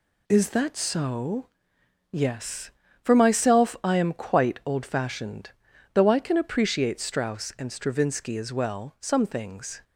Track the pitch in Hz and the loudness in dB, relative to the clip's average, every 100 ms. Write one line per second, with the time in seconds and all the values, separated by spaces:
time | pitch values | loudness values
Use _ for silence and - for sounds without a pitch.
0 | _ _ _ 208 196 226 294 - - 170 | _ _ _ 2 4 -2 -4 -4 -6 -4
1 | 139 120 131 226 - _ _ _ _ _ | -4 -4 -4 -6 -10 _ _ _ _ _
2 | _ 156 135 117 - - - _ _ _ | _ -2 -2 -2 -12 -12 -14 _ _ _
3 | - 240 226 220 262 233 233 - 185 185 | 4 6 6 4 4 6 4 0 0 2
4 | 170 165 - 160 123 - - 139 127 135 | 0 -2 0 2 2 -2 -4 -6 -4 -4
5 | 127 - 110 104 - _ _ _ _ 196 | -4 -8 -10 -12 -16 _ _ _ _ 4
6 | 196 254 - 339 330 - 214 - 123 - | 4 4 2 -2 0 -2 -2 0 -2 -2
7 | - - 113 107 - - 127 - 139 127 | -6 -4 -4 -6 -10 -10 -10 -6 -4 0
8 | 147 - - 110 113 131 120 101 120 _ | 0 -2 -6 -8 -6 -4 -4 -6 -12 _
9 | - 269 214 123 104 95 - - _ | -2 0 0 -4 -8 -12 -14 -16 _